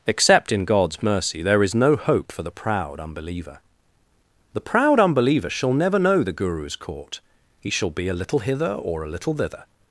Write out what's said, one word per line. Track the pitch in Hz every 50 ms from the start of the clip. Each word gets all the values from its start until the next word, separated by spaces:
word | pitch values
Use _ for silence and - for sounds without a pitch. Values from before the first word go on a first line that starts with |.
| _
Except | - 107 - - - 196 - - -
in | 117 101 92
God's | 85 107 101 92 82 - - -
mercy | 107 104 95 - - - 80 82
there | 95 104 104
is | 101 95 104
no | 113 123 143 151
hope | - - - 147 95 - -
for | - -
the | 82 82
proud | - - - 110 107 98 85 73 71 76
unbeliever: | 78 78 78 80 80 82 90 87 82 71 69 - _ _ _ _ _ _ _ _ _ _ _ _ _ _ _ _ _ _ -
The | 104 -
proud | - - 226 269 302 294 247
unbeliever | 202 180 147 131 120 131 156 143 - 110
shall | - - - 127 127
never | 143 170 190 185 196
know | 185 185 196 180 123
the | 95 85
Guru's | - 101 90 85 78 76 73 -
court; | _ - - 73 69 71 - - - _ _ _ _ _ _ _ _
he | _ 101
shall | - - 107 90
be | 76 92 90
a | 92 92
little | 87 90 - - 139
hither | 98 131 135 139 160 185 208
or | 208 - 90 82 78 78
a | 78
little | 80 90 - 160 156
thither. | 143 87 78 - - - _ _ _ _ _